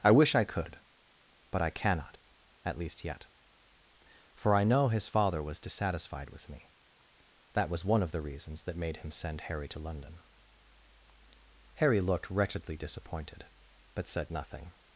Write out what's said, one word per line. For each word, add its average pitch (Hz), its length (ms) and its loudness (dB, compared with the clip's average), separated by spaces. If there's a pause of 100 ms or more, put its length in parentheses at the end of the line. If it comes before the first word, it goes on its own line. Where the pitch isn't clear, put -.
"I 104 80 8
wish 143 240 8
I 120 80 6
could. - 360 -6 (720)
But 90 100 0
I 82 80 0
cannot 85 480 0 (460)
at - 140 -4
least 82 260 -6
yet; - 240 -10 (1080)
for 104 200 4
I 101 80 6
know 131 240 4
his 110 220 0
father 95 340 2
was 76 160 -6
dissatisfied 82 720 -2
with - 200 -16
me. 73 200 -16 (840)
That 95 160 0
was 82 160 -2
one 104 180 4
of 82 80 -2
the 82 100 -4
reasons 73 420 -8
that 85 140 -6
made 82 200 -4
him 78 140 -10
send 78 300 -4
Harry 76 280 -6
to - 100 -10
London." 80 400 -10 (1600)
Harry 127 260 4
looked 90 280 0
wretchedly 95 480 -2
disappointed, - 680 -8 (500)
but 95 120 -2
said 80 240 -2
nothing. 80 400 -8 (240)